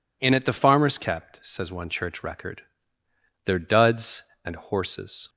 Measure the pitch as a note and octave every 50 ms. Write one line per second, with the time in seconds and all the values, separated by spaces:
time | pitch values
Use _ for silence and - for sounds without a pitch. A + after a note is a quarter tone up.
0 | _ _ _ _ C3 C3 C3 C3 - - A#2+ - - C#3 C#3 C#3+ D3+ C#3 - -
1 | - - E2+ E2 - _ - - - - - - F#2+ E2+ F#2 F2 E2+ E2+ - -
2 | F#2 F2 - - - E2 - - - - - - _ _ _ _ _ _ _ _
3 | _ _ _ _ _ _ _ _ _ - F#2+ F2+ E2 _ G#2+ A2 A#2 A#2 A2+ A2+
4 | A2+ - - - _ _ _ _ _ F2 E2+ - - - - G2 F#2 - - -
5 | G2 F#2+ - - - - _